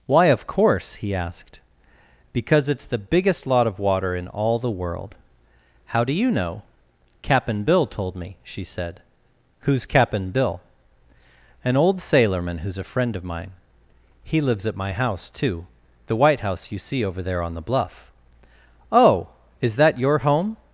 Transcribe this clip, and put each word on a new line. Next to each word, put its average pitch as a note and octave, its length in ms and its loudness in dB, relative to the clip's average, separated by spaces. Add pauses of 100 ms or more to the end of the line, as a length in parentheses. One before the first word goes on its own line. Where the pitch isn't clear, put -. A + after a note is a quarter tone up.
"Why E3 200 6
of C3 200 2
course?" F#3 480 2
he G2+ 200 -4
asked. - 440 -6 (720)
"Because C#3+ 360 2
it's C#3 160 -4
the - 120 -4
biggest E3+ 480 0
lot B2 220 2
of G2+ 120 -4
water F#2+ 360 0
in F2+ 120 -6
all A2+ 320 -2
the A#2+ 120 -2
world." F2+ 440 -6 (720)
"How A#2 160 0
do B2+ 100 -2
you A#3 180 0
know?" G2 320 -2 (580)
"Cap'n A#2 420 0
Bill D#3+ 220 2
told F#2 300 -6
me," F#2 280 -10
she - 200 -10
said. F2 380 -8 (600)
"Who's C#3 240 0
Cap'n G#2 460 2
Bill?" G#2 300 -2 (1040)
"An B2+ 140 0
old F#3 220 2
sailorman F#2 600 2
who's F2+ 180 -6
a F#2+ 60 -8
friend A#2+ 320 -4
of G2+ 80 -8
mine. F2 280 -8 (720)
He D#3 180 -2
lives A#2 240 0
at G2+ 100 -2
my G2 160 -4
house, G2+ 380 -4
too F2+ 380 -4 (400)
the A2+ 80 0
white C3+ 260 2
house G2 320 -4
you G2 60 -6
see B2+ 260 -2
over F#2 160 -4
there F2+ 200 -2
on E2+ 120 -4
the E2 80 -8
bluff." A2 440 -4 (880)
"Oh; D3+ 360 6 (340)
is A2 140 0
that D3 240 4
your C#3+ 200 2
home?" E3+ 360 0 (180)